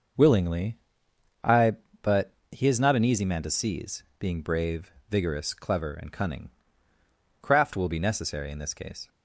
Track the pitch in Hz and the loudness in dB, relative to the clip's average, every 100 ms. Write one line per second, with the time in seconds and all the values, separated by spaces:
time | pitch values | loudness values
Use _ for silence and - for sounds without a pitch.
0 | _ - 151 107 87 85 101 117 _ _ | _ 4 6 6 2 -2 -4 -8 _ _
1 | _ _ _ _ 120 117 113 104 _ _ | _ _ _ _ 2 6 4 2 _ _
2 | 104 101 95 _ _ - 135 120 139 131 | 0 0 0 _ _ -2 0 2 2 4
3 | 120 104 95 85 87 - 113 82 - - | 2 2 0 -2 -4 -4 -4 -4 -8 -14
4 | _ _ 98 85 78 82 82 82 - - | _ _ -4 -4 -2 0 0 -4 -10 -20
5 | _ 101 85 73 - - - 92 78 73 | _ -2 -2 -4 -6 -10 -2 -2 -2 -8
6 | 78 - 95 67 - _ _ _ _ _ | -12 -4 -4 -4 -12 _ _ _ _ _
7 | _ _ _ _ - 143 143 101 90 80 | _ _ _ _ 2 2 2 -2 -2 0
8 | 98 110 82 76 71 73 73 - - - | -2 -2 -6 -6 -8 -8 -10 -10 -12 -14
9 | - _ | -18 _